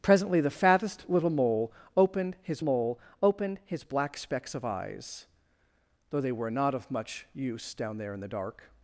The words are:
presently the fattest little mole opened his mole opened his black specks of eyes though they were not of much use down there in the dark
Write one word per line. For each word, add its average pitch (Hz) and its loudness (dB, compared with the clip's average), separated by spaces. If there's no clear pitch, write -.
presently 190 4
the 143 2
fattest 190 2
little 170 2
mole 117 2
opened 190 2
his 156 -6
mole 123 0
opened 196 2
his 165 -8
black 139 -2
specks - -6
of 131 -6
eyes 101 -8
though 147 0
they 131 0
were 113 -2
not 135 0
of 123 -8
much - -6
use 123 -6
down 107 -6
there 101 -6
in 98 -8
the 98 -8
dark 98 -8